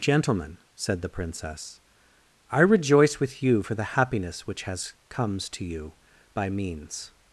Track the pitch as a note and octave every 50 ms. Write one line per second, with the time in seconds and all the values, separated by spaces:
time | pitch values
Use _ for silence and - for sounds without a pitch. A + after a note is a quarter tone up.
0 | - - C#3+ D3+ D3+ - A#2 F2+ D2+ D2 F2 - _ _ _ - - - G2+ F2
1 | F2+ F2 - - F2+ D#2+ D#2+ - - D#2 D2+ - - - - - _ _ _ _
2 | _ _ _ _ _ _ _ _ _ _ - C3+ E3+ G3 A3 G3 D3+ C3+ C#3+ C#3+
3 | D3+ D3 - - C#3 C3 - - C3 C3 A#2+ G#2 F#2+ - A2+ G#2+ G#2 - - C#3
4 | B2+ B2+ B2+ G#2+ F2+ E2+ E2 - - - F#2+ - - - F#2 F2 - - - _
5 | _ _ - - A#2+ G#2 G2 F#2+ - - - - G2+ F2 E2 D#2+ D2+ D#2 - _
6 | _ _ _ _ _ _ _ A2 G2+ G2 G2 G2+ G2 F#2 E2 D2+ D2 - - -
7 | - - _ _ _ _